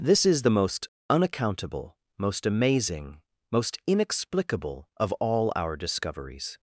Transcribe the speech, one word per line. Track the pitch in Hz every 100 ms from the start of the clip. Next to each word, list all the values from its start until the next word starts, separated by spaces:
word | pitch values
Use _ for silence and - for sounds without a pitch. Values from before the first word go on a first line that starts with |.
This | 135 202
is | 196 156
the | 120
most | 107 95 - - _ _
unaccountable, | 151 180 - 113 95 71 69 - _ _ -
most | 98 - 107
amazing | 104 127 135 98 80 71 73 _ _ _
most | 117 117 - -
inexplicable | 196 208 - - 185 - 110 76 67 - -
of | 104
all | - 113 113 110 -
our | 82 76
discoveries." | 85 - 82 73 67 65 - - _